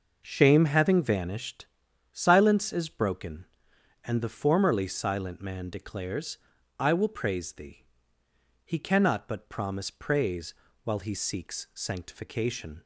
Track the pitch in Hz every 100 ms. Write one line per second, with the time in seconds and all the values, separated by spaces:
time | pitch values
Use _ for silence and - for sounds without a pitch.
0 | _ _ - - 147 151 160 151 160 185
1 | 127 98 87 104 - - - _ _ _
2 | _ - - 185 214 208 - 175 160 _
3 | 104 90 90 80 - _ _ _ _ _
4 | - 117 113 - 147 175 190 107 95 -
5 | 104 98 95 87 98 92 90 95 - 104
6 | 92 113 165 - _ _ _ - 135 170
7 | 214 214 107 90 85 - 73 - _ _
8 | _ _ _ _ _ _ _ 156 - 196
9 | 190 107 - 104 _ - 98 98 - _
10 | - 143 113 87 85 _ _ _ - 107
11 | 101 98 - 98 - - - - - 92
12 | - - - - 117 127 82 78